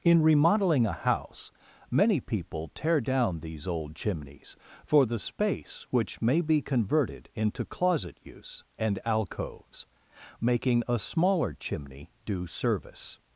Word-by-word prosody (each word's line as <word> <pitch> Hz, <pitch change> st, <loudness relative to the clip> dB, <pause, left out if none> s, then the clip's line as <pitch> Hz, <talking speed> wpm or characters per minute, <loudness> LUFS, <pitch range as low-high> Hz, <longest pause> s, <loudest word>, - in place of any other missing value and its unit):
In 170 Hz, -2 st, +6 dB
remodeling 160 Hz, -, +5 dB
a -, -, -2 dB
house -, -, -2 dB, 0.4 s
many 180 Hz, -, +4 dB
people 85 Hz, -, -5 dB
tear 160 Hz, +1 st, +1 dB
down 125 Hz, -, 0 dB
these 80 Hz, 0 st, -8 dB
old 80 Hz, -3 st, -4 dB
chimneys 75 Hz, -7 st, -6 dB, 0.3 s
for 145 Hz, -3 st, +5 dB
the 115 Hz, -1 st, -3 dB
space 210 Hz, -, -3 dB
which 120 Hz, -2 st, -1 dB
may 130 Hz, +9 st, +4 dB
be 155 Hz, -2 st, +3 dB
converted 135 Hz, +1 st, 0 dB
into 110 Hz, -1 st, -1 dB
closet 180 Hz, -3 st, -1 dB
use -, -, -12 dB, 0.2 s
and 110 Hz, -3 st, 0 dB
alcoves, 110 Hz, -3 st, -3 dB, 0.5 s
making 120 Hz, 0 st, +2 dB
a 120 Hz, -1 st, +2 dB
smaller 170 Hz, -, +1 dB
chimney 70 Hz, 0 st, -8 dB
do 90 Hz, -3 st, -3 dB
service. 80 Hz, -, -4 dB
120 Hz, 130 wpm, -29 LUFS, -, 0.5 s, In